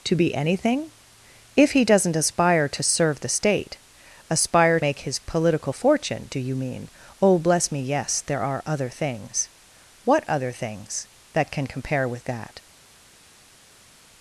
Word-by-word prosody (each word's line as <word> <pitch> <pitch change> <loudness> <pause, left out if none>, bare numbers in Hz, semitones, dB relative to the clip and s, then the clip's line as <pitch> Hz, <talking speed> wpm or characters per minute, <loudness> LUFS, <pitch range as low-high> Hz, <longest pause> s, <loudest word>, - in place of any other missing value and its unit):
"To 185 - +2
be 170 -2 +2
anything?" 230 - -1 0.6
"If 285 +2 +6
he 265 -3 +5
doesn't 195 -6 +4
aspire 160 0 +3
to 145 - -6
serve 150 0 +3
the 120 - -8
State." 200 +5 0 0.5
"Aspire 165 +1 +5
make 145 -2 -1
his 140 -4 -4
political 165 -4 -1
fortune, 285 - 0
do 140 - -5
you 130 0 -5
mean? 130 -1 -8 0.3
Oh 190 -1 +6
bless 175 0 +2
me, 140 -3 -5
yes, 140 +2 -1
there 145 -2 -4
are 135 0 -4
other 150 -5 -4
things." 130 -5 -4 0.5
"What 300 +4 +3
other 130 -4 -2
things 110 -4 -8 0.3
that - - 0
can 145 -3 -4
compare 130 +1 -3
with 120 0 -10
that?" 115 -4 -10
155 Hz, 150 wpm, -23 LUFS, 130-175 Hz, 0.6 s, If